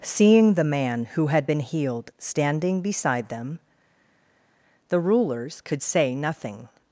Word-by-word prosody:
Seeing 220 -3 +6
the 165 - +2
man 130 -6 -2
who 160 -2 0
had 150 -1 +1
been 150 -1 0
healed 130 -4 -5
standing 155 +5 -1
beside 130 - -2
them, 125 +8 -10 1.3
the 175 - +2
rulers 170 - 0
could 150 -3 -6
say 140 -5 +1
nothing. 145 -7 -7
150 Hz, 130 wpm, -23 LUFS, 130-180 Hz, 1.3 s, Seeing